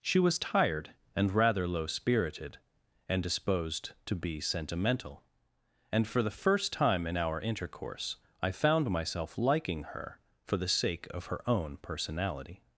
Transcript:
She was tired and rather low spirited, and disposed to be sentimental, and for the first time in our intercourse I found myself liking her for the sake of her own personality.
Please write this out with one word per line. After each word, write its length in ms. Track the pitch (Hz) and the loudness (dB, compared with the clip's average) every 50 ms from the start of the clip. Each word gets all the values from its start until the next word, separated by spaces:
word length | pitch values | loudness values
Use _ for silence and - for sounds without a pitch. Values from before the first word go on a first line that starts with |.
She 160 | - - - | -2 4 4
was 220 | 185 180 180 170 - | 6 6 6 2 0
tired 560 | - - - 202 170 98 80 78 82 - - _ _ _ _ | -4 0 2 2 2 2 0 -2 -6 -10 -18 _ _ _ _
and 160 | - 101 98 | 2 2 4
rather 360 | 95 110 113 117 104 98 90 | 4 4 4 4 4 2 0
low 180 | 87 90 82 80 | 0 0 0 -2
spirited, 720 | 80 - - _ 123 123 113 90 78 - - 78 71 - - _ _ _ _ _ _ _ _ _ | -2 -6 -2 _ 2 2 2 2 0 -4 -8 -12 -12 -12 -16 _ _ _ _ _ _ _ _ _
and 140 | - 92 95 | -2 -2 0
disposed 720 | 87 90 - - _ - 95 90 82 82 82 - - - - _ _ | 0 -2 -4 -2 _ 2 2 2 0 -2 -4 -6 -8 -10 -16 _ _
to 100 | - 104 | -4 -2
be 260 | 85 85 85 78 76 | -2 0 -4 -4 -2
sentimental, 840 | - - - 87 80 - 85 85 98 113 127 123 - 71 71 - _ _ _ _ _ _ _ _ _ _ _ _ _ _ | -4 -4 -2 -4 -4 -2 -2 0 2 2 0 0 -4 -12 -14 -14 _ _ _ _ _ _ _ _ _ _ _ _ _ _
and 160 | - 113 113 | 0 0 0
for 160 | - - 123 | 2 2 2
the 160 | 110 107 - - | 2 2 -2 2
first 320 | - 190 196 196 - - | 2 2 4 4 0 -4
time 360 | - - 151 123 98 87 85 | 0 2 4 4 4 4 2
in 100 | 82 87 | 0 0
our 240 | 87 85 80 80 80 | 0 0 0 0 -2
intercourse 760 | - 110 110 - 90 82 - - - 57 50 - - - - - _ _ _ _ | -2 -2 -2 -2 -4 -8 -6 -10 -10 -10 -8 -8 -8 -8 -8 -10 _ _ _ _
I 100 | - 95 | -2 -2
found 360 | 92 - - 151 160 160 147 123 | 0 2 2 4 4 4 2 2
myself 480 | 90 82 82 - - 87 82 - - | 0 0 0 -2 -4 -4 -6 -4 -2
liking 480 | - 113 131 147 160 160 - 85 78 78 - - | 0 2 2 2 2 0 -2 -4 -4 -4 -8 -10
her 260 | - - - - _ _ _ _ _ _ | -10 -10 -10 -12 _ _ _ _ _ _
for 120 | - 107 | -2 -2
the 120 | 90 87 87 | -2 0 0
sake 380 | - - - 101 85 - - - | 0 0 0 -2 -2 -4 -8 -8
of 160 | - 90 - | -8 -8 -4
her 220 | - 90 - - 120 | -4 -6 -4 0 0
own 280 | 120 98 82 73 69 | 0 0 0 -4 -8
personality. 880 | - - - 80 78 - - 78 82 95 95 78 67 67 82 85 - _ _ _ | -10 -8 -8 -6 -6 -4 -4 -2 -2 -2 -2 -4 -6 -8 -12 -14 -18 _ _ _